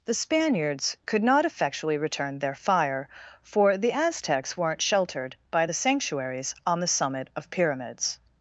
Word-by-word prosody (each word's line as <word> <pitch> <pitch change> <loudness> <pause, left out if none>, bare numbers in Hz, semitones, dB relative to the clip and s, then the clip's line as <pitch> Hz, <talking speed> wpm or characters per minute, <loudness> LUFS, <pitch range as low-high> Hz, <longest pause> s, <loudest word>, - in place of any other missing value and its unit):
The 235 - 0
Spaniards 185 - +1
could 215 -1 +1
not 270 +7 +5
effectually 155 - -1
return 140 -2 -3
their 140 -1 -2
fire, 145 -7 +1 0.4
for 200 -2 +4
the 240 +5 +1
Aztecs 285 - -1
weren't 160 -2 -1
sheltered 165 -10 0 0.2
by 165 -1 +3
the 170 - -4
sanctuaries 140 - -1
on 175 0 +2
the 180 - -2
summit 135 -5 +1
of 155 0 -9
pyramids. 130 -10 -1
160 Hz, 150 wpm, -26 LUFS, 140-210 Hz, 0.4 s, not